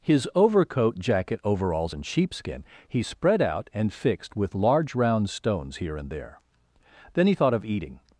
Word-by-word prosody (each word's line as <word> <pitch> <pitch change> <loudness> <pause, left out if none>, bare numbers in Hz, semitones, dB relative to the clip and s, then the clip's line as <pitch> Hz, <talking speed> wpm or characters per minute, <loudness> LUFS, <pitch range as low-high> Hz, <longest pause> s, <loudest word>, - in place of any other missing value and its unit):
His 150 -6 +3
overcoat, 180 - +4
jacket, 95 +4 -1
overalls, 90 -5 -1
and 75 -2 -10
sheepskin 170 - -3 0.2
he - - -2
spread - - +1
out - - -1
and 105 -1 -2
fixed - - -3
with 100 -2 -2
large 125 +9 +2
round 115 -4 +2
stones 95 - -4
here 80 -4 -6
and 70 -2 -10
there. - - -11 0.7
Then 175 +2 +4
he 200 - +5
thought 135 -7 +3
of 110 - -2
eating. 100 - -6
105 Hz, 170 wpm, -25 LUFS, 90-135 Hz, 0.7 s, he